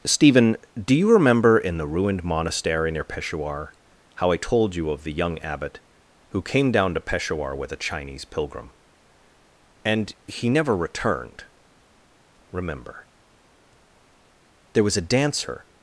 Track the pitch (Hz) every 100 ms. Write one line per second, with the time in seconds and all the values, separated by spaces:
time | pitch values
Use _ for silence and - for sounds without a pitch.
0 | - - 151 127 113 110 - - 101 135
1 | 208 226 139 117 113 113 185 82 76 82
2 | 98 95 85 80 82 - 85 80 80 78
3 | - - - 80 73 71 78 _ _ _
4 | _ - 90 85 - 120 107 87 78 73
5 | 80 76 85 80 78 73 73 - _ _
6 | _ _ _ 101 - 135 135 110 95 78
7 | - 87 - 80 69 69 67 - - 80
8 | 69 67 - - 73 69 64 _ _ _
9 | _ _ _ _ _ _ _ _ 110 110
10 | 104 - - - 117 139 151 98 82 -
11 | 117 69 58 - - _ _ _ _ _
12 | _ _ _ _ _ 90 90 69 58 -
13 | - _ _ _ _ _ _ _ _ _
14 | _ _ _ _ _ _ _ 120 104 98
15 | 85 127 147 - - - - _